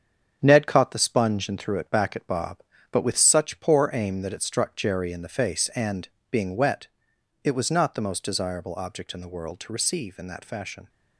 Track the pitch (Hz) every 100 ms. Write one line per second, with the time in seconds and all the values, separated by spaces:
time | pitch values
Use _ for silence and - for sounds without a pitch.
0 | _ _ _ _ 139 147 143 139 127 113
1 | - 127 113 104 98 101 - 98 - 110
2 | 98 - - 90 85 92 _ _ _ -
3 | 113 - - 156 151 - - 147 143 127
4 | 101 95 95 95 - - 107 - 110 92
5 | 90 87 87 - 113 82 - - 110 95
6 | - _ _ 120 92 92 139 - - _
7 | _ _ _ _ 147 127 120 170 151 -
8 | 101 90 - 92 90 90 90 87 92 -
9 | 90 90 90 90 82 87 - 110 - 180
10 | 104 - 90 85 - 110 95 - - _
11 | _